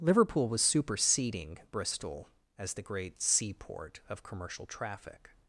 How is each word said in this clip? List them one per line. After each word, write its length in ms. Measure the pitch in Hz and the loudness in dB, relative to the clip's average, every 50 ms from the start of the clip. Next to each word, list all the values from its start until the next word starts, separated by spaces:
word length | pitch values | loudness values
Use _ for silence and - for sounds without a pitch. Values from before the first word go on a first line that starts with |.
| 165 | 6
Liverpool 460 | 160 190 233 220 - - 156 127 110 | 6 8 8 6 6 4 2 2 2
was 140 | 117 110 - | 2 4 4
superseding 960 | - - 151 143 - 107 - - - - - 127 120 - 92 78 76 82 - - _ | 4 4 4 2 2 0 2 4 4 4 4 2 -2 -4 -6 -8 -10 -12 -16 -16 _
Bristol 580 | - 107 90 - - - - 85 73 71 - _ _ _ _ _ _ | -6 -4 -4 -4 -4 -4 -6 -8 -8 -10 -12 _ _ _ _ _ _
as 140 | - 98 92 | -10 -8 -8
the 100 | - - | -8 -8
great 400 | 95 - 104 95 92 92 - - | -8 -6 -6 -6 -6 -6 -8 -4
seaport 760 | - - - - 120 104 95 _ - - 95 - 80 - - - _ | 0 2 2 2 2 -2 -6 _ -12 -12 -10 -10 -10 -12 -14 -20 _
of 160 | - 98 - _ | -10 -10 -10 _
commercial 420 | - 104 95 90 90 - - 110 | -12 -10 -10 -8 -8 -10 -12 -12
traffic. 680 | - - - 123 107 101 - - - 50 - _ - _ _ _ | -14 -8 -8 -6 -8 -8 -10 -12 -16 -18 -18 _ -20 _ _ _